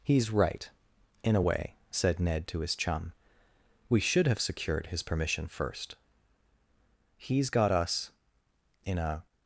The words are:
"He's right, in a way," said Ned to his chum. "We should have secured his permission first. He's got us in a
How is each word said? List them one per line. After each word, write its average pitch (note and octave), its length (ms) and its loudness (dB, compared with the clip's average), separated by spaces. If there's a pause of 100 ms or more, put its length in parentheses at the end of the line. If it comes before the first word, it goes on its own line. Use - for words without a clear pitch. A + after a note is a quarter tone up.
"He's B2 280 2
right, G#2 380 0 (540)
in A2 120 4
a G2 60 6
way," E2+ 360 0 (160)
said F2 280 0
Ned E2 280 0
to E2+ 120 -6
his D2+ 140 -4
chum. E2+ 380 -4 (760)
"We A2+ 100 4
should F3+ 280 2
have A2+ 120 2
secured - 480 -4
his E2+ 140 -6
permission D#2+ 460 -2
first. - 480 -8 (1200)
He's C3 320 0
got G#2+ 240 4
us E2+ 400 0 (760)
in F#2 140 -2
a D#2+ 280 -4 (180)